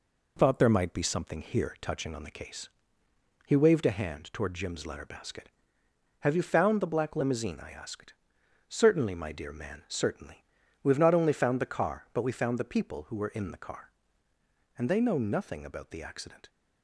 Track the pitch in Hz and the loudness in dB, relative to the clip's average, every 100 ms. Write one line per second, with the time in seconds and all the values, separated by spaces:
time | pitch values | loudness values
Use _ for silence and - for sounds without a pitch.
0 | _ _ _ - 143 135 123 101 90 - | _ _ _ 2 2 6 6 6 2 -2
1 | 87 87 87 80 - 110 73 - - 80 | -2 -4 -6 -10 -2 -2 -2 -6 -8 -6
2 | 85 78 73 - - - - _ _ _ | -8 -10 -12 -14 -14 -14 -16 _ _ _
3 | _ _ _ _ _ 143 156 160 135 98 | _ _ _ _ _ 6 8 6 4 0
4 | 90 73 - - 95 87 92 82 82 71 | -4 -6 -12 -4 -4 -4 -6 -6 -10 -12
5 | 76 - - - - _ _ _ _ _ | -12 -14 -14 -14 -18 _ _ _ _ _
6 | _ _ 147 170 165 165 196 214 175 160 | _ _ 0 0 2 4 4 2 0 -2
7 | 151 156 135 120 110 69 73 - - - | -2 -2 0 0 -2 -6 -14 -14 -16 -16
8 | - _ _ _ _ _ _ - 226 170 | -18 _ _ _ _ _ _ 6 6 6
9 | 110 87 80 73 73 76 76 73 _ - | -2 -2 -8 -8 -12 -12 -14 -16 _ -2
10 | 117 - 80 - _ _ _ _ 143 135 | -2 -2 -18 -20 _ _ _ _ 2 6
11 | 135 170 160 135 127 127 131 - 90 71 | 6 6 4 2 0 0 -4 -2 -4 -4
12 | - 127 123 - 120 120 123 233 - 71 | -6 -4 -4 -2 -2 -2 -2 -2 -2 -10
13 | - 107 104 107 92 76 - - - _ | -8 -6 -6 -4 -8 -8 -14 -14 -16 _
14 | _ _ _ _ _ _ _ - 123 202 | _ _ _ _ _ _ _ -6 0 2
15 | 240 160 104 151 - 76 71 76 69 82 | 2 0 0 -2 -4 -10 -10 -12 -12 -12
16 | 73 - - - - _ _ _ | -12 -14 -16 -18 -20 _ _ _